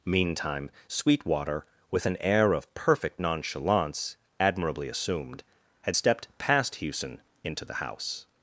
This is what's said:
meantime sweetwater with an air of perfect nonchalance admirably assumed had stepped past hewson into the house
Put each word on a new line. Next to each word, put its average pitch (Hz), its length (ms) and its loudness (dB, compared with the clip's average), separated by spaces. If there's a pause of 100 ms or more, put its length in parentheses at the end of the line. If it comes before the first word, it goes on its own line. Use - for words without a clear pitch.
meantime 80 640 0 (180)
sweetwater 78 760 0 (240)
with 92 160 0
an 92 140 0
air 104 340 4
of - 200 -2
perfect - 480 0
nonchalance 82 1000 0 (220)
admirably 85 500 0
assumed 65 540 -6 (400)
had 92 140 -2
stepped - 360 2 (100)
past - 380 0
hewson 71 440 -6 (240)
into 80 200 -6
the - 100 -12
house - 520 -8 (160)